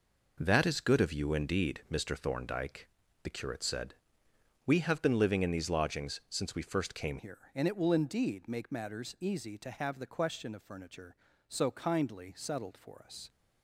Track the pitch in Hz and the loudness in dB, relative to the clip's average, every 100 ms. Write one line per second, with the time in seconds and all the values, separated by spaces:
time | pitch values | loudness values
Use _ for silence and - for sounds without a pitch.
0 | _ _ _ - 82 113 165 147 - 127 | _ _ _ -4 4 6 6 0 4 6
1 | 87 76 73 78 73 90 78 64 - 78 | 4 2 2 2 2 2 0 -2 -4 -4
2 | - - 71 64 62 62 67 - - _ | -2 -2 -2 -4 -4 -4 -4 -8 -20 _
3 | _ _ - - 67 - - 64 64 - | _ _ -10 -6 -6 -4 -4 -4 -6 -12
4 | _ _ _ _ _ _ - 170 165 160 | _ _ _ _ _ _ 2 4 4 2
5 | 143 117 104 98 90 85 80 80 76 76 | 4 6 6 4 2 2 2 2 2 -2
6 | 73 - _ - 78 85 - 98 90 - | -6 -8 _ -6 -4 -4 -2 -2 -2 -4
7 | 78 71 104 90 - 135 160 208 170 165 | -6 -6 -10 -16 -10 0 0 2 4 4
8 | 143 220 233 95 - 120 113 131 107 107 | 4 0 0 -2 -6 -6 -4 -6 -4 -6
9 | 120 - 190 180 110 104 127 - 143 131 | -10 -4 -2 -2 -6 -10 -12 -6 -6 -4
10 | 127 - 165 - 127 104 - 98 92 - | -8 -2 -2 -2 -8 -10 -10 -14 -12 -16
11 | 90 - _ _ _ - 135 - 170 165 | -16 -20 _ _ _ 0 0 2 0 2
12 | 135 98 90 - - 143 98 - - - | 2 -2 -14 -10 -6 -4 -6 -12 -20 -20
13 | - - - _ _ _ | -16 -16 -16 _ _ _